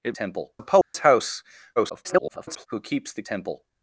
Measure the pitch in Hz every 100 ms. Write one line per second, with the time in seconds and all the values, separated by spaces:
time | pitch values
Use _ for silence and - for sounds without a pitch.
0 | 120 - 101 92 - - - 196 - -
1 | 151 120 - - _ - - 120 107 -
2 | - - - - - - - 110 - 143
3 | - - - 101 92 73 _ _